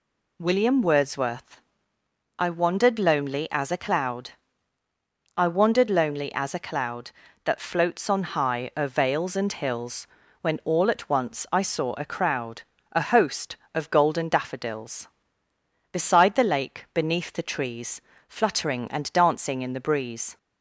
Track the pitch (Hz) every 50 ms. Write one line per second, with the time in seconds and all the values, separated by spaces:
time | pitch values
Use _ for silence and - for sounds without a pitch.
0 | _ _ _ _ _ _ _ _ 170 175 185 196 214 240 269 269 220 170 151 143
1 | 143 139 - 143 127 120 117 123 _ _ - _ _ _ _ _ _ _ _ _
2 | _ _ _ _ _ _ _ - 175 175 170 165 175 170 180 196 233 254 233 220
3 | 196 170 156 147 143 139 135 143 160 - - 147 139 - 175 - - 214 190 156
4 | 135 127 120 123 127 - - _ _ _ _ _ _ _ _ _ _ _ _ _
5 | _ _ _ _ _ _ _ - 175 175 170 185 208 220 226 254 247 214 196 175
6 | 160 151 143 143 143 - - - 139 143 - 175 - - 160 147 127 120 120 120
7 | 120 - _ - - - _ _ _ - - - - - - 175 170 175 - -
8 | - - 202 190 185 - - 160 139 127 123 120 123 - _ 151 147 135 127 -
9 | 139 131 135 156 175 185 - 196 196 202 - - 143 135 120 117 120 120 - -
10 | - _ _ _ _ _ _ _ - 165 156 - _ 156 160 165 185 220 - -
11 | - _ 151 131 127 113 - - - - - 185 196 - - - 143 123 120 -
12 | 147 - - - 190 165 139 127 117 113 113 - - _ _ _ _ _ - -
13 | - - 240 240 180 131 - - - _ - _ _ _ - 165 151 - - 156
14 | 147 151 151 165 165 165 165 156 - - - 123 - 117 110 110 110 123 - -
15 | - - _ _ _ _ _ _ _ _ _ _ _ _ _ _ _ _ - 170
16 | - - 190 180 180 202 202 - 247 202 156 139 135 - _ - - _ _ 170
17 | 156 160 165 175 - - _ - 165 - - - 139 123 117 117 120 - - -
18 | _ _ _ _ _ _ - - 226 202 - - - 156 131 123 120 - - 151
19 | 147 - - 175 175 170 131 - - - 135 131 127 127 127 131 123 160 151 143
20 | 131 120 117 113 - - - _ _ _ _ _